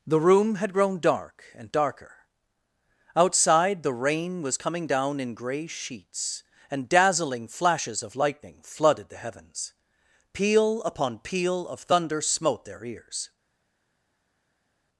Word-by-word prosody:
The 155 +2 +3
room 195 +6 +5
had 210 0 -4
grown 195 -1 +2
dark - - -1
and - - -18
darker. - - -2 1.0
Outside, 175 +1 +5
the 145 -3 -1
rain 155 +8 -2
was 130 -4 -1
coming 165 +3 -4
down 140 0 -1
in 125 -4 -6
gray 130 +8 -6
sheets, 100 - -7 0.3
and 135 -3 -6
dazzling 165 - +3
flashes 160 - 0
of - - -13
lightning 135 - -3
flooded - - +1
the - - -17
heavens. - - -10 0.6
Peal 220 +3 +2
upon 130 -8 -3
peal 180 - -3
of - - -11
thunder 160 -4 +1
smote 155 +1 0
their 110 - -15
ears. 120 -3 -8
160 Hz, 130 wpm, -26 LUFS, 135-180 Hz, 1.0 s, room